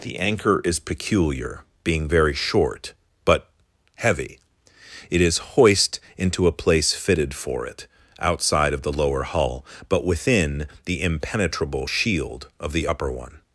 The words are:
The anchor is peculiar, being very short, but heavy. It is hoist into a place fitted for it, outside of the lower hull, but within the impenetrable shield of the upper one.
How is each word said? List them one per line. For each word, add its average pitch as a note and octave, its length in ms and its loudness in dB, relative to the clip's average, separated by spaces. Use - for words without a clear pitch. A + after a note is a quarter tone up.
The - 160 -10
anchor G#2 480 0
is F2 140 0
peculiar, D2 840 -2
being D#2+ 240 -2
very D#2 260 4
short, - 600 -2
but D#2+ 260 2
heavy. E2 440 -2
It F2 100 2
is E2+ 160 4
hoist G#2+ 460 6
into F#2 300 2
a E2+ 40 6
place D#2+ 420 2
fitted D2+ 420 0
for B1 320 -8
it, - 180 -16
outside D2+ 540 0
of C#2+ 80 -6
the D2 100 -4
lower C#2 320 0
hull, C2 400 -2
but F#2 140 2
within D#2+ 640 0
the F2+ 180 -4
impenetrable D#2+ 840 -2
shield C2+ 680 -4
of D2+ 120 -6
the D#2 140 -2
upper C#2+ 260 -2
one. B1 280 -10